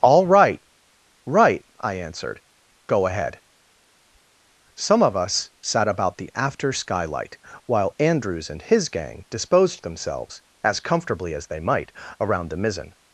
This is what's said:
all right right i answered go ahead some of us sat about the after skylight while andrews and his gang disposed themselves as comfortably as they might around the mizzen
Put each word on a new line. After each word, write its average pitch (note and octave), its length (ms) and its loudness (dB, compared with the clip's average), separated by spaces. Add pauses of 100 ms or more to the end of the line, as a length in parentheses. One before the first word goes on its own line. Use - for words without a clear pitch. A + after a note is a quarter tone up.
all D3+ 220 8
right F3 380 6 (640)
right D3 360 4 (160)
i G#2 140 -4
answered D#2+ 480 -10 (460)
go G#2 180 2
ahead F#2 340 -4 (1300)
some A3 300 2
of A#2 120 2
us - 360 -2 (100)
sat G#2+ 260 0
about G2+ 300 -2
the F#2 160 -12
after C3+ 400 -4
skylight D#2+ 640 -6 (300)
while G#2 320 0
andrews A2 500 -2
and D#2 140 -12
his G#3 260 2
gang C#2+ 400 -10
disposed F3+ 540 0
themselves D2 580 -10 (220)
as G#2 160 0
comfortably F#2+ 540 -4
as D2 140 -10
they D#2 120 -10
might G2 320 -4 (260)
around F#2+ 300 -2
the D#2 80 -8
mizzen F#2+ 380 -6 (200)